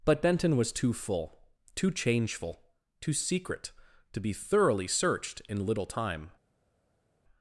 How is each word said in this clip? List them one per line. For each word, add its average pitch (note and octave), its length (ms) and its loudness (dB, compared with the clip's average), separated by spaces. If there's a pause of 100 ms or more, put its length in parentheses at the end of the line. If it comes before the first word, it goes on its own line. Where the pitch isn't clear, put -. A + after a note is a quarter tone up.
But D3 200 4
Benton E3+ 340 4
was A#2+ 160 2
too B2 220 0
full, E2+ 440 -4 (380)
too F#3+ 160 2
changeful, A2+ 680 -2 (400)
too D#3 120 -2
secret - 580 -4 (420)
to A2 80 -4
be G#2 120 -2
thoroughly A#2 560 2
searched - 540 -2
in G2+ 240 -4
little G#2 200 0
time. F2+ 440 -6 (1120)